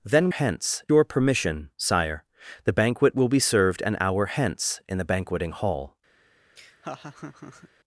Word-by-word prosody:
"Then 155 +6 +3
hence 145 -9 -2
your 155 0 +7
permission, 95 - -1
Sire, 80 -3 -1 0.4
the - - +1
Banquet 120 +6 +2
will 130 -2 +2
be 140 +1 +3
served 95 -6 +3
an 105 0 -2
hour 95 +2 0
hence - - -2
in 95 - -5
the 95 - -4
Banqueting 90 -2 -4
Hall." 70 0 -5
95 Hz, 130 wpm, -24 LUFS, 90-135 Hz, 0.4 s, your